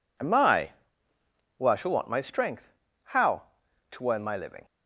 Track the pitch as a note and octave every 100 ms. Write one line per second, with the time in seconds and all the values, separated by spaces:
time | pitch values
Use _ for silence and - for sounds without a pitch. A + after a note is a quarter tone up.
0 | _ _ C#3 A#3+ A#3+ F#2+ C#2+ _ _ _
1 | _ _ _ _ _ _ B2+ G#2 F3+ D3+
2 | - B2 C3+ - A#3 A#2 - _ _ _
3 | - C4+ G3 F#2 - _ _ _ _ -
4 | B2 A2 G#2 G2+ D2 G1+ - _